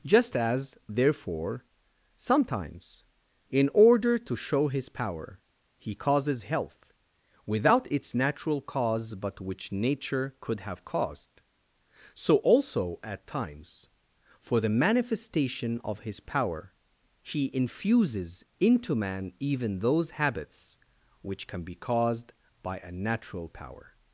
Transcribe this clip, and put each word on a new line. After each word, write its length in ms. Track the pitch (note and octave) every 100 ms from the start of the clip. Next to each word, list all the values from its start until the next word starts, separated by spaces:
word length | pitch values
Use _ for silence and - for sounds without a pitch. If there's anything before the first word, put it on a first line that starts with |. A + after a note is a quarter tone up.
Just 300 | C#3 G#3+ A#3+
as, 420 | C3 A#2 B2+ C3+ - -
therefore, 720 | G#2+ C3+ D3 - D#2+ E2+ A#2+ _ _ _ _ _ _
sometimes, 840 | - C#4 B3+ G#2+ D#2 E2+ - - _ _ _ _ _
in 180 | C3+ C#3
order 460 | - A3+ A#3+ A#3+ A#3
to 180 | -
show 320 | - - C#3 D3
His 220 | C3+ -
power, 540 | - A2+ E2 - F#2 _ _ _ _
He 160 | A2
causes 500 | G2+ - C#3+ C#3 B2+
health, 480 | A2 D3 E2 _ _ _ _ _ _ _
without 460 | - G#2+ C3 B3 -
its 240 | C#3 -
natural 460 | A#2+ C3+ - D#3+ D3
cause, 520 | - C#3+ A#2 A2+ A2+
but 280 | G2+ G2+ -
which 300 | F#2 F#2 -
nature 640 | G2 A#2 C#3+ - C3+ C3+ _
could 220 | - A2
have 240 | G2 F2+
caused, 560 | - E3 F2 D2 - _ _ _ _ _ _ _ -
so 220 | - - D3
also, 640 | D#3+ B3 - - F2+ E2+
at 240 | A2 G2 -
times, 600 | C#3+ F#2 D2 E2 - - _ _ _ _ _
for 220 | - A#2
the 80 | G#2+
manifestation 1120 | A2 E3+ A#3+ A#3+ A3+ - D#3+ C3 - A#2+ A#2
of 160 | - G2+
His 220 | A2 G#2
power, 520 | - C#3+ A2 D#2 - _ _ _ _ _
He 280 | - D3+ C3+
infuses 920 | C3 B2+ - F#3+ A#3+ F#3 G#2+ E2+ F2 - _
into 380 | G#3 A#3+ - B2
man 380 | G2 F#2+ F#2+ _
even 400 | C#3 C3+ A#2 F#2+
those 320 | A2+ D#3+ E3
habits 680 | - D3 G#2 D2 - - - _ _ _ _
which 240 | G2 G2 -
can 180 | F#2+
be 120 | E2+ E2+
caused 560 | - A#2 A#2 A2+ A#2 _ _ _
by 160 | F#2 F#2+
a 140 | F2+
natural 580 | F2+ G#2 A2+ - F2+ E2
power. 460 | - B1+ - - _ _